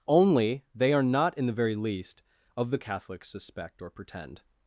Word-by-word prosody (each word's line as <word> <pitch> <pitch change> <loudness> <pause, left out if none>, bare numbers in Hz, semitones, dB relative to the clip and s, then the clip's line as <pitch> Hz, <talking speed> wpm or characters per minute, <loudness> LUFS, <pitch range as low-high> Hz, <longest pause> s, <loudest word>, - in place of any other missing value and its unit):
Only 140 - +5
they 130 +4 +3
are 140 -1 +4
not, 140 +7 +2
in 135 - -1
the 120 - -1
very 115 -1 0
least, 105 -3 -6 0.3
of 120 +1 -3
the 140 - 0
Catholics 95 -3 -9
suspect - - -10
or - - -12
pretend. - - -15
125 Hz, 180 wpm, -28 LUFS, 110-140 Hz, 0.3 s, Only